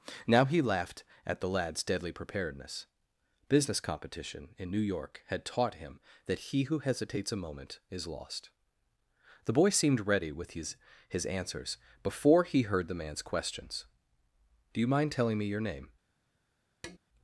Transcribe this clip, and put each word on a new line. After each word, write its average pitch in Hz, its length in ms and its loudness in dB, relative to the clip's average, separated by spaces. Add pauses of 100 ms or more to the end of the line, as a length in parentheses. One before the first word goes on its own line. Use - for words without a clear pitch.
(260)
Now 117 180 8
he 160 160 2
laughed 95 420 -2 (220)
at 87 160 -4
the 92 80 -2
lad's 85 340 -2
deadly 87 280 -2
preparedness; 76 760 -8 (640)
business 139 300 4
competition - 800 -8
in 92 160 -6
New 101 80 2
York 95 480 -2
had - 180 -4
taught 120 300 0
him 71 240 -14 (260)
that - 280 -4
he 139 100 2
who 143 160 -2
hesitates 113 540 -2
a 95 120 -4
moment 73 440 -12
is 87 180 -8
lost. - 440 -10 (960)
The 113 80 0
boy 180 180 8
seemed 131 360 4
ready 92 240 2
with 73 200 -8
his 80 260 -8 (320)
his 87 160 -2
answers 85 520 -4 (240)
before 160 440 6
he 139 160 2
heard 95 260 0
the 87 140 -6
man's 76 200 -8
questions. - 680 -6 (840)
"Do - 80 -4
you 113 80 2
mind 143 240 2
telling 117 260 2
me 104 100 0
your 101 120 -2
name?" 82 320 -6 (1300)